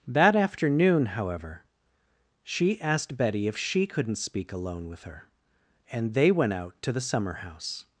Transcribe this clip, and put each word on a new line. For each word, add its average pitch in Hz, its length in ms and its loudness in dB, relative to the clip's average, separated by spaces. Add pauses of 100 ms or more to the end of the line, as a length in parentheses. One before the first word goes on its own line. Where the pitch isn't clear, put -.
That 160 280 6
afternoon, 165 720 4
however, 87 560 -6 (800)
she 196 380 0
asked 156 360 -2
Betty 104 300 0
if 107 100 -2
she - 280 0
couldn't 113 300 -2
speak - 360 -6
alone 90 380 -8
with 82 140 -14
her, 76 240 -16 (640)
and 113 220 -4
they 143 180 6
went 143 220 2
out 90 280 -6
to 131 100 -4
the 123 100 -4
summer 104 320 -2
house. - 520 -12 (160)